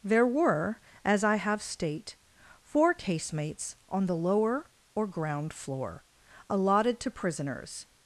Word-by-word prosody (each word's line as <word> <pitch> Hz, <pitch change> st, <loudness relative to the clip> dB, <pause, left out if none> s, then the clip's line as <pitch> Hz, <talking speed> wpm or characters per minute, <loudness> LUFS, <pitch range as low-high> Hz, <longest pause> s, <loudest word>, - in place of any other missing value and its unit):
There 225 Hz, +4 st, +6 dB
were 250 Hz, -5 st, +2 dB, 0.2 s
as 205 Hz, +2 st, +4 dB
I 210 Hz, 0 st, +6 dB
have 210 Hz, +1 st, 0 dB
state, 155 Hz, -2 st, -5 dB, 0.5 s
four 325 Hz, +4 st, +5 dB
casemates 155 Hz, -, -4 dB
on 190 Hz, 0 st, 0 dB
the 180 Hz, -1 st, 0 dB
lower 215 Hz, -, +2 dB, 0.3 s
or 215 Hz, +1 st, 0 dB
ground 155 Hz, -5 st, -4 dB
floor, 135 Hz, -2 st, -8 dB, 0.4 s
allotted 205 Hz, +4 st, +4 dB
to 260 Hz, -, -3 dB
prisoners. 150 Hz, -, -5 dB
200 Hz, 125 wpm, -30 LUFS, 160-220 Hz, 0.5 s, There